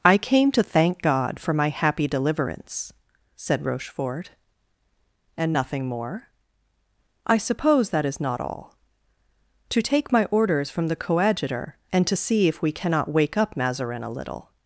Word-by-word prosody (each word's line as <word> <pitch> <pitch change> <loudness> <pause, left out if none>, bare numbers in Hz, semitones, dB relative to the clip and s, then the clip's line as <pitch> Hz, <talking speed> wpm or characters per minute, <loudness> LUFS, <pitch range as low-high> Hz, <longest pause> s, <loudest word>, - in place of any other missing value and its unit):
"I 180 +2 +9
came 265 +6 +4
to 230 - +4
thank 175 0 +2
God 135 -5 +1
for 165 - -2
my 150 -1 +2
happy 150 0 +1
deliverance," 145 +2 -3 0.4
said - - -2
Rochefort. 135 - -5 1.0
"And 160 0 -1
nothing 130 -1 -2
more? 125 - -7 1.0
I 230 - +5
suppose 240 +2 +2
that 155 -4 0
is 140 +3 -3
not 125 -4 -2
all." - - -9 0.9
"To 230 - +2
take 285 +1 0
my 230 -3 +6
orders 170 -11 +1
from 165 +1 -2
the 165 - -1
coadjutor 165 - -1
and 180 -1 +3
to 195 - +1
see 205 0 +2
if 160 0 -1
we 155 - +1
cannot 160 -2 -1
wake 155 +3 +1
up 215 -5 0
Mazarin 125 -2 -3
a 115 - -7
little." - - -10
160 Hz, 155 wpm, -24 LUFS, 140-205 Hz, 1.0 s, I